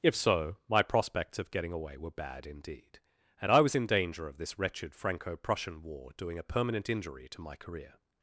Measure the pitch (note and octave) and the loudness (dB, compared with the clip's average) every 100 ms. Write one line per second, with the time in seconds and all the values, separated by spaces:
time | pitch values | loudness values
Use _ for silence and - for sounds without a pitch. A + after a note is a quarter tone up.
0 | E3+ - - F2 D#2 F#2 - G#2+ - A#2 | 4 4 4 4 2 -6 2 4 6 4
1 | - F2 E2+ - F#2 F#2+ E2+ E2+ D2+ C#2 | 2 -2 -4 -6 -4 -4 -4 -4 -6 -8
2 | D#2+ - C#2+ C2 C#2 D2 D2+ D2 _ - | -8 -6 -8 -8 -12 -12 -10 -12 _ -20
3 | _ _ _ _ G2 C3 D3 C#3 A2+ G2+ | _ _ _ _ 6 8 8 4 4 2
4 | F2+ E2 D#2 C#2+ E2 - F#2+ - D#2+ - | 2 -4 -8 -6 -8 -2 -2 -2 -12 -4
5 | G2 F2+ - E2 - - - D#2+ D#2+ C#2+ | -2 -2 -6 -6 -2 -2 -2 -8 -10 -12
6 | B1+ - F2 E2+ - A#2+ A#2+ A2 G2 A2 | -12 -10 -6 -6 -2 0 0 -2 -2 -4
7 | E2+ C2 B1+ - D#2 C#2+ - E2+ C#2 _ | -4 -12 -14 -12 -12 -12 -10 -10 -12 _
8 | _ _ | _ _